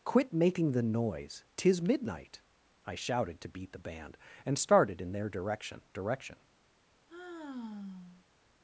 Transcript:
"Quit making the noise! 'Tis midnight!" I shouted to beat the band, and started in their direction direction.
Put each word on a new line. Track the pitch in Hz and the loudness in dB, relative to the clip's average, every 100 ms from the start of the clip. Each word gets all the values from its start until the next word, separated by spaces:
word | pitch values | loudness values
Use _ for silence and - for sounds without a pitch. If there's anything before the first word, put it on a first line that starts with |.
"Quit | - 240 277 | 6 4 4
making | 165 175 180 160 | 4 4 4 2
the | 127 | 4
noise! | 117 113 117 78 71 - _ - | 2 2 0 -2 -8 -14 _ 2
'Tis | 180 180 | 4 4
midnight!" | 175 302 220 80 - - _ _ _ _ - | 2 0 -2 -8 -12 -20 _ _ _ _ -10
I | |
shouted | 92 - 123 95 78 | -6 -2 0 0 -4
to | - | -12
beat | 95 92 | -10 -12
the | 82 87 | -10 -10
band, | 80 71 - - - - | -10 -12 -18 -20 -10 -4
and | 135 | -2
started | - 202 110 90 | 6 6 6 0
in | 90 | -6
their | 101 104 | -4 -4
direction | 98 98 107 - 113 _ | -4 -4 -4 -6 -14 _
direction. | - 98 131 - - _ _ _ _ _ _ _ 339 359 339 294 254 226 208 196 185 180 180 _ _ _ _ | -6 -4 -4 -6 -18 _ _ _ _ _ _ _ -16 -14 -12 -12 -10 -10 -10 -12 -14 -16 -20 _ _ _ _